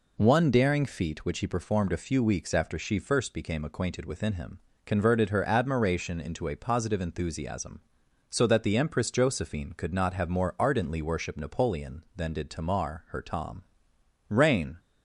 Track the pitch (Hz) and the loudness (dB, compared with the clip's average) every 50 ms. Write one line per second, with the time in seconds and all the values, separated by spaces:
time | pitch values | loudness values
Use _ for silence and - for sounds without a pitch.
0 | _ _ _ - 104 110 139 165 170 147 110 123 131 143 147 147 143 - - - | _ _ _ 4 6 6 6 6 6 6 6 6 6 6 4 2 0 -2 -2 -2
1 | 90 78 76 - - 90 85 - - 87 - 87 - - 107 107 101 90 87 82 | -2 -2 -2 -4 -4 -4 -2 -2 -4 -2 -4 -4 -2 0 0 2 2 2 0 -4
2 | - - 135 135 120 110 104 82 - - - 85 78 - - 82 - - 110 90 | -2 0 0 2 4 4 2 2 0 0 0 0 0 0 -6 -8 -2 -2 -2 -2
3 | - - 139 139 - - - 80 78 - 82 78 76 73 - - 92 90 - - | 0 0 0 0 0 -2 -8 -8 -4 -4 -4 -4 -4 -6 -4 -4 -4 -4 -4 -6
4 | - - 73 - 104 110 101 87 65 - 95 - _ _ _ _ _ - 107 104 | -8 -10 -6 -4 -2 -2 -2 -4 -6 -8 -12 -18 _ _ _ _ _ 0 0 4
5 | 98 113 120 113 110 92 104 101 - - 107 117 131 139 139 123 113 95 90 87 | 4 4 6 4 4 2 2 0 2 2 2 2 2 2 0 2 2 2 2 0
6 | - - 87 85 69 82 82 - 87 76 73 - - - 117 123 110 110 107 92 | -2 -4 -6 -6 -6 -6 -6 -6 -4 -6 -6 -6 -2 -2 -2 0 0 0 -2 -2
7 | 92 85 - - 90 85 78 - 69 - - 65 - - - 80 _ _ _ _ | -2 -4 -4 -4 -4 -4 -4 -6 -8 -8 -8 -10 -10 -12 -14 -16 _ _ _ _
8 | _ _ _ _ _ _ - - 123 104 113 110 - 107 101 113 147 156 - 127 | _ _ _ _ _ _ 0 2 4 4 4 4 4 2 2 2 0 0 0 -2
9 | 117 - - 127 127 135 - - 90 - - 76 71 73 82 - - 82 90 95 | -2 0 2 2 2 2 2 -2 -6 -6 -6 -8 -8 -8 -8 -6 -6 -2 0 0
10 | 92 92 90 92 87 82 90 90 92 87 - - 120 120 120 120 87 69 80 82 | 0 0 0 -2 -2 0 0 0 0 0 0 0 0 0 2 0 -2 -2 -2 -2
11 | 76 78 82 80 - - - - 78 78 - - 127 120 92 76 71 67 65 80 | -2 -2 -2 -2 -4 -6 -8 -8 -10 -6 -2 0 0 0 0 -2 -6 -8 -12 -14
12 | - _ _ - 82 80 78 78 73 71 - - 80 85 98 98 82 71 76 - | -16 _ _ -6 -4 -4 -4 -4 -6 -6 -8 -6 -2 -2 0 -2 -2 -4 -6 -10
13 | - _ - 64 - - - 82 78 80 - 92 - _ _ _ _ _ _ _ | -14 _ -10 -10 -8 -6 -8 -6 -6 -8 -12 -14 -18 _ _ _ _ _ _ _
14 | _ _ _ _ _ _ 104 110 151 160 131 92 76 65 73 - _ _ _ _ | _ _ _ _ _ _ 4 4 6 6 4 2 0 -4 -8 -14 _ _ _ _